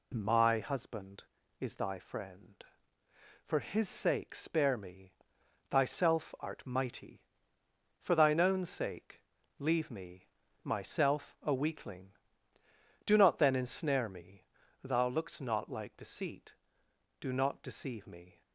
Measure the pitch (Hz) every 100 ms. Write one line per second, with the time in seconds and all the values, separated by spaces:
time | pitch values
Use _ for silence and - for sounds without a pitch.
0 | _ 117 104 113 113 113 101 135 - 110
1 | 95 98 - _ _ _ 123 - 101 95
2 | - 117 95 92 101 101 - _ _ _
3 | _ _ - - _ 156 - 214 220 -
4 | 180 127 - - - 165 143 120 98 92
5 | 95 _ _ _ _ _ _ 135 127 -
6 | 170 165 - - 98 - 131 127 127 -
7 | - - _ _ _ _ _ _ _ _
8 | - 160 151 156 185 190 180 - 113 90
9 | _ - _ _ _ _ 143 165 - 110
10 | 90 92 _ _ _ _ 143 107 98 -
11 | 139 147 - _ 190 131 156 151 - 92
12 | 92 _ _ _ _ _ _ _ _ _
13 | - 208 196 - 143 131 123 - 151 135
14 | 110 90 87 98 _ _ _ _ 123 123
15 | 127 131 160 - 127 110 - 117 107 -
16 | 120 - 180 101 - _ _ _ _ _
17 | _ _ 139 127 135 - 135 - 135 113
18 | 104 87 87 _ _